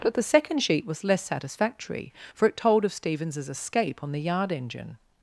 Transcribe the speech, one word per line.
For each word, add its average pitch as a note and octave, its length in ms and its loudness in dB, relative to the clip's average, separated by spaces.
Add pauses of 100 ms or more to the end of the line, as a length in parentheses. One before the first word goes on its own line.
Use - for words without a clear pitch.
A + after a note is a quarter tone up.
But A3+ 140 0
the A#3+ 80 0
second D4+ 400 4
sheet D3+ 240 0
was D#3+ 160 -8
less G3 180 2
satisfactory, - 880 -6 (220)
for - 140 4
it G3+ 80 4
told G#3+ 300 4
of F#3+ 80 0
Stevens's D3+ 560 -4
escape D3 520 -2
on C#3+ 120 -6
the D3 80 -2
yard F3+ 320 0
engine. B2 440 -8 (260)